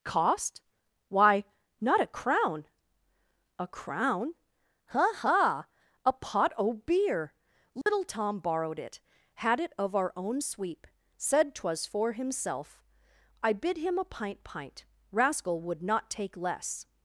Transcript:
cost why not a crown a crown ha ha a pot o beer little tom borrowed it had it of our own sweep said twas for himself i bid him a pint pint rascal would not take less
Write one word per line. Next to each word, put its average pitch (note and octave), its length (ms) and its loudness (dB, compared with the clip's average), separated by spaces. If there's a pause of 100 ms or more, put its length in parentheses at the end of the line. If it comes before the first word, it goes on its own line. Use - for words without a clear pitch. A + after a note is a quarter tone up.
cost - 580 0 (480)
why G3+ 340 6 (360)
not D4 220 4
a - 60 2
crown A#3+ 580 0 (920)
a F3+ 80 -4
crown A3 680 -2 (540)
ha E4+ 300 4
ha B3 500 2 (360)
a C4 100 4
pot A#3 440 0
o G#3+ 160 2
beer A3+ 600 0 (400)
little G4+ 280 0
tom G#3 360 -4
borrowed D#3+ 400 -2
it B2 200 -12 (360)
had A#3 240 0
it E4+ 180 -4
of G3 160 -2
our F#3+ 240 2
own G#3+ 240 -2
sweep - 480 -8 (300)
said D4 380 2
twas E3 320 -4
for A3+ 260 -2
himself G#3 720 -6 (580)
i A3 120 4
bid E4+ 240 -2
him F4 200 0
a F#4+ 60 -2
pint G3+ 400 -8
pint - 400 -12 (280)
rascal G3 500 0
would E3+ 200 -4
not G#3 280 0
take G3+ 260 -6
less - 480 -6 (220)